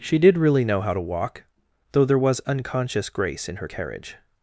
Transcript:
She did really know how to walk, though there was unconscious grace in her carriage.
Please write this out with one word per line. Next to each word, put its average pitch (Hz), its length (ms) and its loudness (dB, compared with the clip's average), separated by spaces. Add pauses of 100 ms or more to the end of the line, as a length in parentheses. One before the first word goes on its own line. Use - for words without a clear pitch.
She - 140 0
did 175 180 8
really 147 300 2
know 101 160 0
how 101 120 -2
to 95 60 -2
walk, 87 440 -6 (480)
though 139 140 4
there 135 120 2
was 131 300 0
unconscious 127 600 -4
grace 87 380 -4
in 87 100 -10
her 80 100 -10
carriage. - 520 -10 (260)